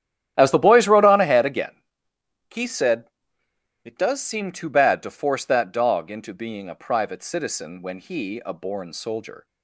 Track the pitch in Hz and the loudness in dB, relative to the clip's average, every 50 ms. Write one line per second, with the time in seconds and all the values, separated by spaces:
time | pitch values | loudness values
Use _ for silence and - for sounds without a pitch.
0 | _ _ _ _ _ _ _ - 135 135 - 151 - 196 226 240 202 202 214 208 | _ _ _ _ _ _ _ 2 4 4 4 4 6 6 6 6 6 6 4 6
1 | 202 208 202 202 190 147 131 120 117 143 131 110 80 - _ _ _ _ _ _ | 8 6 6 6 4 4 4 4 4 2 -2 -4 -6 -6 _ _ _ _ _ _
2 | _ _ _ _ _ _ _ _ _ _ - 226 240 240 - - 143 120 117 117 | _ _ _ _ _ _ _ _ _ _ -8 -8 -8 -8 -4 -2 0 0 0 0
3 | 120 _ _ _ _ _ _ _ _ _ _ _ _ _ _ _ _ 117 _ - | -4 _ _ _ _ _ _ _ _ _ _ _ _ _ _ _ _ -20 _ -2
4 | 180 220 277 277 - - - 214 202 185 180 - 165 156 120 143 139 117 95 85 | -2 -2 -2 -4 -8 -8 -8 -6 -8 -8 -10 -10 -12 0 2 4 4 4 2 0
5 | - 104 - _ - 143 139 123 - - 135 120 107 95 90 117 120 120 104 85 | -4 -14 -12 _ -2 -2 -2 -2 -2 0 0 0 0 -2 -2 0 0 2 0 0
6 | 80 82 104 110 101 - 95 92 113 113 110 101 98 90 82 _ - - 123 113 | -4 -8 -14 -14 -12 -14 -14 -12 -12 -12 -10 -12 -12 -14 -16 _ -6 -4 -2 -2
7 | 104 92 92 90 - - - 170 147 110 - - 82 78 87 92 90 92 92 95 | -2 -4 -8 -14 -12 -10 -8 -6 -6 -6 -8 -8 -10 -12 -14 -12 -10 -10 -12 -12
8 | - - 185 160 110 95 104 113 - - 92 80 - 92 101 101 90 85 80 - | -12 -10 -8 -8 -8 -8 -10 -10 -10 -12 -12 -10 -10 -8 -8 -8 -10 -12 -14 -12
9 | - 117 110 113 104 - - - _ _ _ _ | -10 -8 -8 -8 -10 -12 -18 -20 _ _ _ _